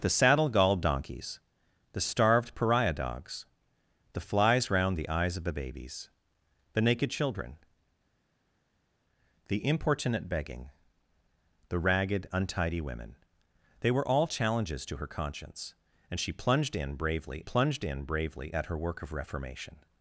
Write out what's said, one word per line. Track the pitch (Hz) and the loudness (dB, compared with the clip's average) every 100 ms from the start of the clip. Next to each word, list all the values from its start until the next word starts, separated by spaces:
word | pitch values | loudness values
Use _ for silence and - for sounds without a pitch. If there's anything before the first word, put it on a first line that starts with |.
The | - | 2
saddle | - 127 147 156 | 4 6 6 4
galled | 107 95 98 | 6 6 6
donkeys, | 82 69 - 62 - - _ _ _ _ _ | 2 0 -2 -10 -10 -14 _ _ _ _ _
the | 101 | -6
starved | - - 110 117 123 | -2 4 6 6 2
pariah | - 113 120 110 | -2 2 4 2
dogs, | 73 64 62 - - - _ _ _ _ _ _ | 0 -4 -6 -10 -16 -16 _ _ _ _ _ _
the | 101 | -10
flies | - 101 107 127 - | -2 4 6 4 4
round | 95 95 87 | 2 2 0
the | 76 | 0
eyes | 80 90 90 | 0 0 0
of | |
the | 87 | -4
babies, | 73 65 65 64 - - _ _ _ _ _ _ | -4 -6 -10 -12 -14 -16 _ _ _ _ _ _
the | - | 2
naked | 113 120 143 | 2 2 0
children, | - 143 92 60 80 _ _ _ _ _ _ _ _ _ _ _ _ _ _ _ _ _ _ - | 0 -2 -2 -8 -12 _ _ _ _ _ _ _ _ _ _ _ _ _ _ _ _ _ _ -4
the | 107 131 | -2 0
importunate | 165 156 143 123 117 87 | 0 2 0 0 -2 -2
begging, | 82 76 60 67 _ _ _ _ _ _ _ _ _ _ | -4 -4 -10 -14 _ _ _ _ _ _ _ _ _ _
the | 90 | 0
ragged, | 87 95 95 101 - | 4 4 2 -2 -2
untidy | 92 95 - 85 82 | -2 -2 0 -2 -2
women, | 71 58 57 - _ _ _ _ _ _ | -6 -8 -12 -18 _ _ _ _ _ _
they | 120 | 0
were | 127 - | 0 2
all | 135 160 | 2 2
challenges | - 110 117 92 71 | 0 0 0 -2 -6
to | - 69 | -8 -8
her | 78 | -8
conscience, | - 73 - 71 - - _ _ _ _ | -6 -6 -6 -14 -14 -16 _ _ _ _
and | 90 | -6
she | - | -6
plunged | - - 139 143 | -2 2 2 2
in | 90 69 | -4 -6
bravely | 69 80 80 71 73 | -2 -2 -2 -4 -10
plunged | - 120 139 131 | -2 0 2 0
in | 80 69 | -4 -4
bravely | 71 78 80 - 76 | -2 -2 -2 -4 -6
at | 80 76 | -4 -4
her | 80 | -4
work | 82 82 | -4 -6
of | 76 | -8
reformation. | 76 69 73 65 64 - - _ _ | -8 -6 -8 -8 -10 -14 -16 _ _